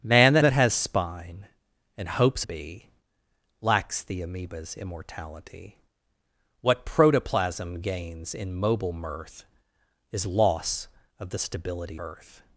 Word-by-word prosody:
Man 120 +3 +9
that 155 -1 +7
that 150 -3 +6
has 125 -5 +5
spine, 90 0 -3 0.5
and - - -8
hopes 125 +1 +2
be, 80 0 -10 0.7
Lacks - - +1
the 90 -2 -7
Amoeba's 85 -2 -10
immortality. 90 -5 -13 0.8
What 125 0 +2
protoplasm 90 - +2
gains 85 -3 -7
in 95 -4 -8
mobile 100 -1 -1
mirth 80 -2 -11 0.7
Is - - -3
loss - - +1 0.3
of - - -11
the - - -6
stability 85 -1 -6
earth. 80 -2 -14
90 Hz, 115 wpm, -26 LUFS, 85-115 Hz, 0.8 s, Man